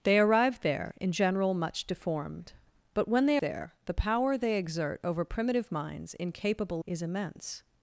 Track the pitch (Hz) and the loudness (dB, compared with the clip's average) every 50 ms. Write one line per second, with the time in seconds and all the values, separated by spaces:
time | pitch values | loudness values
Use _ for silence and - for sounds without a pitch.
0 | _ 202 202 208 208 214 220 226 240 262 240 - - 156 139 - - - - - | _ 6 6 6 6 6 6 6 4 4 0 0 0 0 0 0 -4 -8 -8 -4
1 | - 185 170 - 202 185 190 190 196 190 185 175 160 - - - - - 175 - | -2 -2 2 2 2 2 2 2 0 0 0 0 -2 -4 -4 -8 -6 -6 -8 -4
2 | - 175 160 151 143 156 156 160 175 - - - _ _ _ _ _ _ _ 208 | -2 -4 -4 -2 -4 -8 -10 -12 -14 -16 -20 -20 _ _ _ _ _ _ _ -2
3 | - - 226 254 269 285 294 285 - 143 - - - - _ _ _ - 175 - | 0 2 4 4 4 4 4 2 2 -2 -4 -6 -8 -10 _ _ _ -2 -2 0
4 | - 208 220 240 254 269 277 247 240 226 220 202 180 160 160 165 156 147 - - | 0 2 2 2 2 2 0 0 0 0 0 0 -2 -2 -2 -2 -2 -2 -4 -4
5 | - 175 170 165 170 - - 226 226 247 247 247 220 - 175 151 147 156 147 156 | -4 -2 -2 -2 -2 -2 -2 -2 0 0 0 0 -2 -2 -4 -4 -4 -4 -8 -10
6 | 160 165 - - 180 175 165 - - 208 214 - 208 180 180 165 165 - 180 165 | -12 -12 -8 -6 -6 -6 -6 -2 -2 -2 0 0 -2 -4 -4 -6 -4 -4 -6 -4
7 | 170 170 180 196 202 165 - - - - - - _ _ _ _ | -4 -4 -4 -4 -4 -6 -8 -10 -12 -12 -12 -12 _ _ _ _